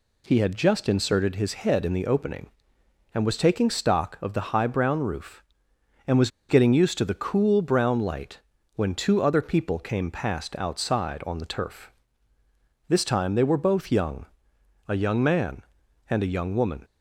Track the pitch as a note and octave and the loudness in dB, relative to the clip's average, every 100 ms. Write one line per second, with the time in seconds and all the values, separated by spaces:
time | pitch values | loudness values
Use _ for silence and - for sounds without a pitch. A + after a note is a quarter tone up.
0 | _ _ - B2 G2+ G2 F3 G#3 - G2 | _ _ 2 2 2 2 2 2 0 0
1 | - G2+ G2 F#2 G2+ - A3 A2 E2+ F#2 | 2 2 0 -2 -6 -2 0 0 0 -2
2 | G2 C#3 - - - _ _ _ _ _ | 0 0 -2 -10 -14 _ _ _ _ _
3 | _ A#2 A2 - E3 F3+ A#3 - - F2+ | _ 0 0 2 0 2 -2 0 0 0
4 | E2+ - G#2 G2+ G2 A2 A#2+ B2+ B2+ D#3 | -2 -8 -6 -6 -2 -2 0 0 0 0
5 | B2 C#2+ - - _ _ _ _ _ _ | -4 -6 -10 -20 _ _ _ _ _ _
6 | - C3 B2+ _ _ C#3 A#2+ C3+ F3+ - | 2 4 4 _ _ 6 6 4 2 0
7 | G2 G2 - G3+ G#3 G#3 E3 C3 A#2+ B2 | -4 -2 -2 2 4 2 2 0 2 0
8 | G2+ C#2 C#2 - _ _ _ - G2+ F2+ | -2 -4 -10 -18 _ _ _ -2 -2 0
9 | - G3+ C#3 D#3 - E3+ - E2 - G#2 | 2 2 4 0 0 -2 0 -6 -2 -4
10 | F2 - A#2 E2 - - F2+ E2+ - B2 | -4 -4 -4 -4 -8 -6 -6 -6 -2 -2
11 | E2 C#2+ - E2+ D#2+ - F2 - - _ | -2 -8 -8 -8 -8 -8 -8 -10 -20 _
12 | _ _ _ _ _ _ _ _ _ F3+ | _ _ _ _ _ _ _ _ _ -2
13 | - G#2+ F#2 G#2 C3 D#3 F3+ G3 - A2 | 2 0 0 0 2 0 0 -2 0 -2
14 | D#2+ C2+ - _ _ _ _ _ - G2+ | 0 -8 -16 _ _ _ _ _ -6 -2
15 | G2+ A2+ C3+ F3 F#2 B1+ - _ _ _ | 0 0 0 0 -2 -8 -18 _ _ _
16 | _ A2 G2 F2+ F2 G#2 A2+ C#2+ - _ | _ -2 0 -2 -2 -2 -2 -4 -12 _